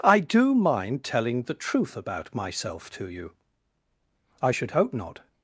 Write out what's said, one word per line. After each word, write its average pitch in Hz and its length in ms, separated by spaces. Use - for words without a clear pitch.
I 214 160
do 247 360
mind 135 480
telling 120 400
the - 100
truth - 420
about 95 380
myself 90 580
to - 160
you." 87 260
"I 131 100
should 120 220
hope 247 220
not." 104 260